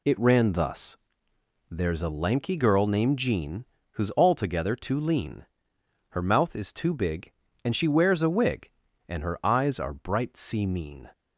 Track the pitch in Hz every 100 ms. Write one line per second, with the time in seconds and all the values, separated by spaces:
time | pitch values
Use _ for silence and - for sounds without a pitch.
0 | 143 131 120 123 113 87 76 - - -
1 | _ _ _ _ _ _ _ 82 87 80
2 | 82 76 85 131 - 180 123 98 104 104
3 | 120 139 127 98 73 92 - _ _ -
4 | 104 - 180 170 92 82 85 123 - 135
5 | 156 156 73 53 - _ _ _ _ _
6 | _ 90 90 113 165 - 104 - 170 151
7 | 90 80 - _ _ _ 120 117 160 147
8 | 185 175 160 185 214 67 - _ _ _
9 | - 82 82 85 98 120 143 131 69 69
10 | - 104 123 - - 110 101 90 73 71
11 | 64 _ _